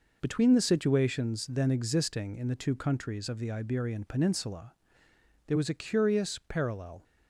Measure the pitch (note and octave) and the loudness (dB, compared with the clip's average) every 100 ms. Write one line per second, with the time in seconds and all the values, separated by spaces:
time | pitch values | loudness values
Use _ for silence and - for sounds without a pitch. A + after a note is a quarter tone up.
0 | _ _ C#3 - A#3+ B3 - E3+ C#3+ C3+ | _ _ -6 2 6 6 6 2 4 4
1 | C3 - A#2 A2 - B2+ C3 B2+ A2+ D#3 | 2 0 -2 -4 -4 0 2 2 0 0
2 | - A2+ G2+ A2 B2 B2+ - B2 C#3+ C3+ | -2 -4 -6 -6 -4 -2 -2 -2 0 -2
3 | - G#2 G#2 A2+ A#2 A2 A2 B2+ A#2+ A2 | -2 -6 -6 -6 -6 -6 -2 -2 -2 -4
4 | G2 C3 F3+ F#3 A2 F#2 A2+ _ _ _ | -4 0 2 0 -6 -10 -14 _ _ _
5 | _ _ _ _ - D3+ D3 D3+ - A3 | _ _ _ _ -2 -2 0 -6 -2 2
6 | G#3+ G#3 F#3+ - _ E3 C3 G2+ F2 E2 | 4 2 -2 -8 _ -2 -2 -4 -10 -14
7 | _ _ | _ _